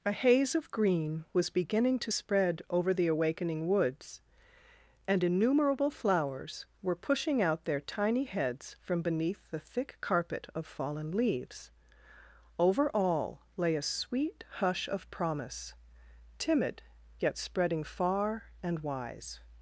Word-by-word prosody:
A 205 - +1
haze 260 +4 +5
of 320 - -1
green 160 -7 +1
was 180 -1 +2
beginning 220 +9 +2
to 230 - -3
spread 195 -5 +1
over 180 +2 +2
the 180 -2 +2
awakening 160 0 0
woods, 170 -8 0 0.9
and 195 -2 +3
innumerable 275 +10 +4
flowers 155 - -1 0.2
were 180 -2 0
pushing 275 - +1
out 160 -2 +1
their 150 -4 0
tiny 210 - 0
heads 145 - -4
from 175 -2 -1
beneath 165 +2 -2
the 160 - -4
thick 245 - -6
carpet 175 -3 0
of 160 0 -6
fallen 155 +1 -5
leaves. 195 - -2 0.9
Over 190 +12 +5
all 185 -7 0
lay 170 -3 +2
a 150 - -1
sweet 285 - -2
hush 185 -3 +1
of 195 -1 -5
promise, 130 - -4 0.6
timid - - +1 0.4
yet - - 0
spreading 170 -3 0
far 200 +7 -1
and 175 -2 -2
wise. 135 - -7
180 Hz, 130 wpm, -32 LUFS, 160-215 Hz, 0.9 s, haze